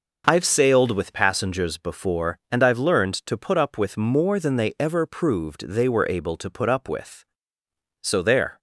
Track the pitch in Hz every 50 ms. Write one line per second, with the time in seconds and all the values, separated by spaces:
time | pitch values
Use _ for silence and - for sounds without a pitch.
0 | _ _ _ _ - - 160 180 175 - - - 139 135 135 127 127 120 107 98
1 | 92 - - - 104 98 95 - - 95 87 95 90 82 80 - - 87 80 -
2 | - 98 87 82 82 85 87 _ _ _ - 123 131 127 120 117 131 170 175 123
3 | 98 95 95 - _ - 120 98 - - 190 170 147 - - - 101 95 - 110
4 | 107 117 127 147 165 196 202 202 160 147 135 120 110 107 - - 143 160 165 170
5 | 160 - - - 180 160 110 87 80 78 73 - - 67 95 113 123 127 117 107
6 | - - 92 87 76 85 82 - - - _ - 113 110 127 131 _ - 78 -
7 | - - - - _ _ _ _ _ _ _ _ _ _ _ _ _ _ _ _
8 | - - - 95 85 104 127 127 - - - _